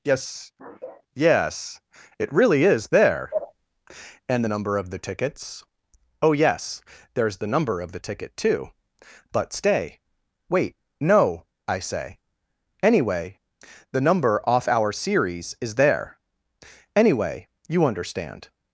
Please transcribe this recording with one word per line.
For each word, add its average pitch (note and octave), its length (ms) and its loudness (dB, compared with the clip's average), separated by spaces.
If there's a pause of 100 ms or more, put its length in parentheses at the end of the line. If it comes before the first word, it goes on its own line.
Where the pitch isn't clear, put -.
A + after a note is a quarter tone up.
"Yes, - 480 -2 (600)
yes... A#2+ 680 0 (380)
it - 160 -4
really E3 300 4
is D3 240 2
there!" G#2 440 2 (960)
"And B2 160 0
the A2 60 -2
number G#2 300 -2
of F#2 140 -6
the F#2 60 -8
tickets?" - 680 -10 (560)
"Oh, D#3 100 6
yes! C#3+ 500 0 (340)
There's A2 200 0
the G#2+ 120 -6
number A2+ 340 -2
of E2+ 100 -10
the - 80 -10
ticket - 380 -10
too. C#3 320 -2 (640)
But G#2+ 180 -2
stay... C3 480 -2 (480)
wait! E3 300 -2 (240)
No, C#3+ 440 2 (220)
I F#2+ 120 -2
say! D2+ 380 -10 (640)
Anyway, G#2 600 0 (500)
the C3 80 -2
number C3+ 480 2
off B2 220 2
our A2 240 0
series F#2+ 680 -4
is A2 160 -8
there! B2+ 420 2 (800)
Anyway, A#2 520 2 (200)
you E3 160 2
understand...." F2+ 640 -4 (260)